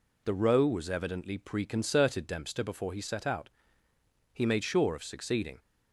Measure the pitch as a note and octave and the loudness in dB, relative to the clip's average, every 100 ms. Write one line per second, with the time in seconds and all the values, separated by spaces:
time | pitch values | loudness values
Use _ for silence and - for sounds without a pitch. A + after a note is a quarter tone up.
0 | _ _ - F#2+ A2+ B2 C#3+ G2+ D#2+ F2+ | _ _ -2 2 6 6 6 2 -2 -2
1 | F2+ F2+ F#2 G2+ - G#2 G2 A2+ A2 D3 | -2 -4 -4 -8 -4 -4 0 -2 2 4
2 | C3+ F#2+ D2+ E2+ - - G#2+ G2 F#2+ G2 | 4 0 -6 -8 -6 -6 -6 -4 -6 -6
3 | - A2 C#3+ A2+ - _ _ _ _ _ | -6 -6 -4 -6 -8 _ _ _ _ _
4 | _ _ _ - A#2 A2 - F3+ B2 D2+ | _ _ _ -2 0 0 0 2 2 0
5 | - - - A#2+ E2 C2 _ _ _ | -8 -12 -4 -2 -2 -10 _ _ _